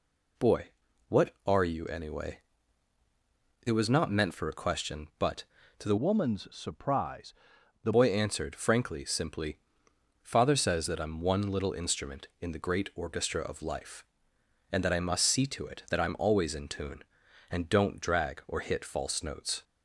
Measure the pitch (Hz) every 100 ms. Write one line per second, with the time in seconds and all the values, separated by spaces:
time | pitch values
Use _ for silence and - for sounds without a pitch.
0 | _ _ _ _ 120 90 - _ _ _
1 | _ 120 180 _ - 98 87 80 - 82
2 | 78 73 76 - _ _ _ _ _ _
3 | _ _ _ _ _ _ 120 110 107 139
4 | 117 101 95 - 78 - 90 85 - 76
5 | - _ 90 - - _ - _ 101 104
6 | 156 214 143 101 - - - 80 - 135
7 | 78 - - _ - - _ _ 113 110
8 | 127 101 107 - 71 - - 117 123 76
9 | - - 82 - 78 - _ _ _ _
10 | _ _ - 117 127 139 - 85 80 80
11 | 78 80 85 95 101 98 95 - 87 -
12 | 71 67 - _ 87 76 - 90 98 -
13 | 82 87 - 85 76 76 78 71 - -
14 | - _ _ _ _ _ _ 95 90 87
15 | 87 87 - - 135 - - - - 85
16 | 85 - 101 104 80 73 73 - 73 71
17 | - _ _ - - 90 82 104 101 -
18 | - 85 73 - - 80 - 87 - 76
19 | 67 - 78 - - - _ _